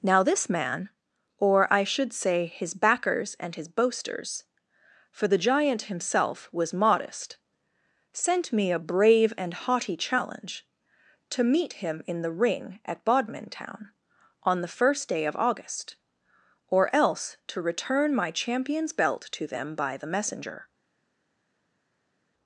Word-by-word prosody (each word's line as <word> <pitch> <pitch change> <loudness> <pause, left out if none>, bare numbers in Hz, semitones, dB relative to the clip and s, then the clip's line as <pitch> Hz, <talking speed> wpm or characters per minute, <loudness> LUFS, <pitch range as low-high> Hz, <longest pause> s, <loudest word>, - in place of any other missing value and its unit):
Now 190 -1 +6
this 375 - +2
man 190 +2 -2 0.5
or 195 -1 +5
I 200 - +6
should 235 +5 -1
say, 175 -2 0
his 170 +1 -7
backers 215 0 +2
and 175 -1 -8
his 160 -2 -10
boasters, 250 - -3 0.7
for 210 - -1
the 195 -1 +4
giant 265 -1 +2
himself 180 -5 -1
was 170 -1 -2
modest 215 +4 +1 0.8
sent 350 -5 0
me 200 -4 +2
a 175 - +2
brave 215 +7 +5
and 180 -2 -5
haughty 235 -3 -1
challenge, 255 +7 -3 0.6
to 250 - +1
meet 285 +7 +2
him 160 -5 -6
in 170 -1 -5
the 165 0 -3
ring 205 +1 -1
at 170 - -8
Bodmin 255 +4 +1
town, - - -12 0.5
on 185 -2 +2
the 175 - -5
first 275 - +1
day 155 - -1
of 150 - -2
August, 240 +1 -3 0.7
or 190 +7 +3
else 300 - +2
to 185 - -6
return 265 - 0
my 175 -10 +1
champion's 260 - -2
belt - - 0
to 155 - -6
them 150 +1 -7
by 140 -3 -3
the 150 - -11
messenger. 200 +5 -5
200 Hz, 140 wpm, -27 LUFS, 175-250 Hz, 0.8 s, Now